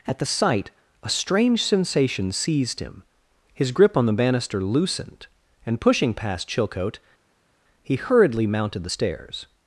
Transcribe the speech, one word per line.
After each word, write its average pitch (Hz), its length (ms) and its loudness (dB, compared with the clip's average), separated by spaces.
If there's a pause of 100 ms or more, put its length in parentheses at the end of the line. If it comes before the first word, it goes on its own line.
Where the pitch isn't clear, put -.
At 131 120 -4
the 147 60 -2
sight 135 460 0 (320)
a 110 60 -8
strange 226 540 2
sensation 143 680 0
seized 139 480 -2
him; 65 240 -12 (500)
his 131 180 -2
grip 190 240 6
on 120 120 4
the 110 60 2
banister 120 480 0
loosened, 127 640 -2 (360)
and, 117 180 -4
pushing 156 340 2
past - 340 -6
Chilcote, 101 480 -4 (880)
he 139 100 -2
hurriedly 127 520 2
mounted 104 360 -2
the 87 80 -8
stairs. - 600 -6 (180)